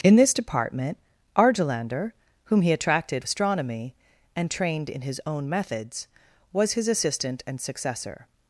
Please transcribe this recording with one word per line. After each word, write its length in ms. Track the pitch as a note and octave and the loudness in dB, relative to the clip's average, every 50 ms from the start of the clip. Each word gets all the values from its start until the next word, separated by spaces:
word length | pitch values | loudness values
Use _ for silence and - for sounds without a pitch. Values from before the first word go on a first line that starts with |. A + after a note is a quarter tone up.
| - | 10
In 120 | F#3 G#3 | 10 10
this 180 | A#3 C4 C4 - | 10 8 6 2
department 640 | - A#3 - - B2+ A2+ - - C3 B2+ C#3+ G3 _ _ _ _ _ _ _ _ | -4 -4 -2 -2 -2 -2 -2 -4 -4 -6 -6 -6 _ _ _ _ _ _ _ _
Argelander, 760 | - A3 B3+ B3 - E3+ C#3+ B2 A2+ A#2 A2+ B2 C#3 G3 A3+ _ _ _ _ _ _ _ | 6 6 6 6 4 0 0 0 -4 -4 -4 -4 -4 -6 -6 _ _ _ _ _ _ _
whom 160 | - A3 G#3 | 2 4 4
he 100 | F3 E3+ | 6 4
attracted 520 | D#3+ D3+ - E3+ D3+ E3 - - D3 B2+ | 2 2 2 0 0 0 0 -4 -6 -6
astronomy, 720 | - - - - G3+ G3+ G3 F3+ C3+ B2 A#2 A2+ A2+ C3 _ _ _ _ _ _ _ _ _ | -4 -6 -2 -2 0 0 0 -2 -2 -4 -6 -6 -8 -10 _ _ _ _ _ _ _ _ _
and 120 | F3 E3+ E3 | -4 -4 -4
trained 400 | - - F#3 E3+ D#3+ D#3 D3+ - | -2 -2 -2 -2 -2 -4 -6 -6
in 120 | - C#3 | -8 -8
his 200 | B2 C#3 B2+ C3+ - | -8 -8 -8 -8 -6
own 220 | D#3 D#3 D3 C#3+ C#3 | -6 -6 -4 -4 -2
methods, 580 | E3 G3+ F#3 - A#2+ A2 A2 A#2 - - - _ _ _ _ _ _ _ _ _ | -2 -4 -4 -4 -6 -8 -8 -10 -12 -14 -14 _ _ _ _ _ _ _ _ _
was 200 | - F#3+ G#3+ G#3 | -2 0 0 0
his 140 | - A#3 A3 | 0 -2 -2
assistant 560 | A3+ - - - D#3 C#3 - - C3 C3 B2+ - | -2 -2 0 0 -2 -2 -2 -4 -6 -6 -6 -8
and 140 | - C3+ B2+ | -10 -8 -8
successor. 680 | - - B2+ - - C#3 A#2+ - - G#2 D2+ - - _ _ _ _ | -8 -10 -10 -6 -6 -6 -6 -6 -10 -12 -14 -14 -18 _ _ _ _